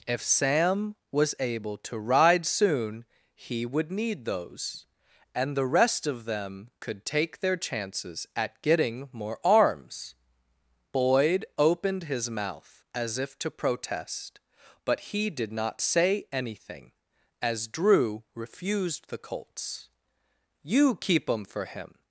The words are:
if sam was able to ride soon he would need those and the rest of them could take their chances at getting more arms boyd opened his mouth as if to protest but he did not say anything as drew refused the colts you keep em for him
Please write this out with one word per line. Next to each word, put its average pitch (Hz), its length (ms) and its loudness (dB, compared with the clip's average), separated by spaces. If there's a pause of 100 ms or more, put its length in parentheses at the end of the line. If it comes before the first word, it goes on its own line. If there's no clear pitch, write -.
if 120 160 -2
sam 180 720 2 (160)
was 147 280 2
able 110 380 -2
to - 220 -8
ride 156 460 6
soon 120 600 0 (300)
he 117 300 -4
would 151 260 -2
need 196 340 -4
those - 640 -8 (480)
and 135 200 -2
the 135 100 2
rest 165 420 2
of 120 180 -4
them 104 440 -6 (100)
could 104 260 -10
take 160 340 -2
their 185 180 0
chances 98 760 -6
at 113 260 -4
getting 139 500 0
more 107 320 -6
arms 147 720 2 (760)
boyd 135 540 4 (120)
opened 175 460 2
his 131 260 -4
mouth 101 540 -6 (100)
as 117 240 -4
if 131 220 -6
to 160 120 -4
protest - 880 -4 (440)
but 123 160 0 (120)
he 208 180 -2
did 123 220 -4
not 110 280 -2
say 190 520 2
anything 110 600 -8 (500)
as 117 260 -2
drew 131 560 4 (120)
refused 180 720 -4
the 117 100 -8
colts - 720 -10 (720)
you 247 340 4
keep - 340 0
em 110 160 0
for 98 200 -6
him - 300 -12 (160)